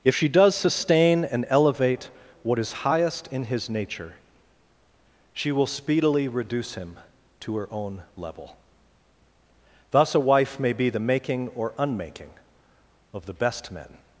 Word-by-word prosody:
If 130 Hz, -, +4 dB
she 155 Hz, -, +2 dB
does 190 Hz, +6 st, +6 dB
sustain 170 Hz, -3 st, +3 dB
and 120 Hz, -4 st, -3 dB
elevate 135 Hz, -2 st, +2 dB, 0.3 s
what 120 Hz, +1 st, 0 dB
is 115 Hz, 0 st, -3 dB
highest 165 Hz, +3 st, -1 dB
in 130 Hz, 0 st, -6 dB
his 120 Hz, -1 st, -4 dB
nature, 95 Hz, -6 st, -7 dB, 1.2 s
she 145 Hz, -, -3 dB
will 140 Hz, -1 st, +1 dB
speedily 145 Hz, +1 st, +1 dB
reduce 120 Hz, -1 st, -5 dB
him 85 Hz, -4 st, -12 dB, 0.4 s
to 110 Hz, -, -7 dB
her 105 Hz, -1 st, -7 dB
own 100 Hz, -4 st, -8 dB
level. 85 Hz, -2 st, -13 dB, 1.3 s
Thus 150 Hz, +3 st, +4 dB
a -, -, +6 dB
wife 135 Hz, -1 st, +3 dB
may 125 Hz, -3 st, 0 dB
be 125 Hz, 0 st, 0 dB
the 115 Hz, -2 st, -4 dB
making 125 Hz, +1 st, -2 dB
or 115 Hz, -1 st, -6 dB
unmaking 135 Hz, -9 st, -5 dB, 0.8 s
of 100 Hz, -4 st, -12 dB
the 95 Hz, -, -11 dB
best 120 Hz, +5 st, -3 dB
men. -, -, -16 dB
130 Hz, 145 wpm, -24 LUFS, 115-145 Hz, 1.3 s, does